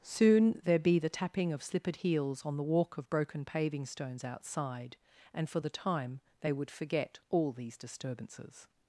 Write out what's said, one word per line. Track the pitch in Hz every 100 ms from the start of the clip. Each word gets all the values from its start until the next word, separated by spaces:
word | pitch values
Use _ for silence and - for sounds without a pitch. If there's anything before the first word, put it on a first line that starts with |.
Soon | - - 220 220 226 -
there | 175 165
be | 165 175
the | 160
tapping | - 180 - 175
of | 147
slippered | - 180 - 160
heels | 180 156 139 135
on | 151 143
the |
walk | 147 160 170 -
of | 139
broken | 156 151 151
paving | 139 160 156 143
stones | 135 - 135 127
outside, | 123 123 - - 139 123 123 - _ _ -
and | - 160
for | 170
the | 151
time | - 190 165 127 131 _ _
they | 151
would | 139 143
forget | - 156 156 127 - _
all | 175 151
these | 123 117
disturbances. | - 123 - 135 120 117 - - - - _